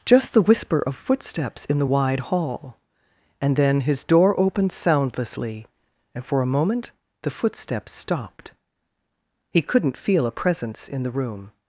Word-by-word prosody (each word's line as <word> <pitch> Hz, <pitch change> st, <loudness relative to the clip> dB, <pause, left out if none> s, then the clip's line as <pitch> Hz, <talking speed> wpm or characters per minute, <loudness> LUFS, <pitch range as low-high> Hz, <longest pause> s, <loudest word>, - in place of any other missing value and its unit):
Just 255 Hz, +1 st, +6 dB
the 225 Hz, -, +8 dB
whisper 205 Hz, -6 st, +3 dB
of 135 Hz, -1 st, -3 dB
footsteps 165 Hz, -, -3 dB
in 145 Hz, 0 st, 0 dB
the 140 Hz, -, +2 dB
wide 135 Hz, -1 st, +1 dB
hall, 135 Hz, -5 st, -4 dB, 0.6 s
and 140 Hz, -1 st, +2 dB
then 140 Hz, -1 st, +3 dB
his 140 Hz, 0 st, -1 dB
door 180 Hz, +4 st, +5 dB
opened 190 Hz, 0 st, +2 dB
soundlessly 125 Hz, -7 st, -1 dB, 0.5 s
and 120 Hz, -, -8 dB
for 135 Hz, -1 st, 0 dB
a -, -, -1 dB
moment 165 Hz, -, 0 dB, 0.3 s
the -, -, -2 dB
footsteps -, -, -4 dB
stopped. -, -, -5 dB, 1.0 s
He 170 Hz, -, +3 dB
couldn't 140 Hz, -, +1 dB
feel 180 Hz, -10 st, +1 dB
a 115 Hz, -, -2 dB
presence 120 Hz, -7 st, -3 dB
in 135 Hz, -2 st, -5 dB
the 125 Hz, -, -3 dB
room. 110 Hz, -6 st, -6 dB
140 Hz, 155 wpm, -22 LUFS, 125-180 Hz, 1.0 s, the